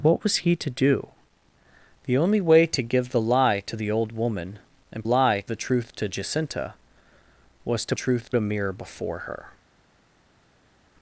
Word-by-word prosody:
What 160 +3 +4
was 210 - +3
he 175 0 +2
to 155 - -5
do? 135 +1 +1 1.0
The 125 - +2
only 200 +8 +3
way 165 -2 +7
to 155 -4 -1
give 125 +1 -1
the 120 - +2
lie 115 -3 +3
to - - -6
the 110 -1 -3
old 110 +1 -1
woman 105 -5 -4 0.4
and 110 0 -10
lie 120 -3 +3
the 115 - -5
truth 120 +1 -2
to 105 - -3
Jacinta 140 - -4 0.9
was 115 -1 -1
to - - -1
truth 125 -3 -2
a 120 - +3
mirror 105 -2 -2
before 95 - -8
her. - - -11
120 Hz, 160 wpm, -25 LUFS, 110-135 Hz, 1.0 s, way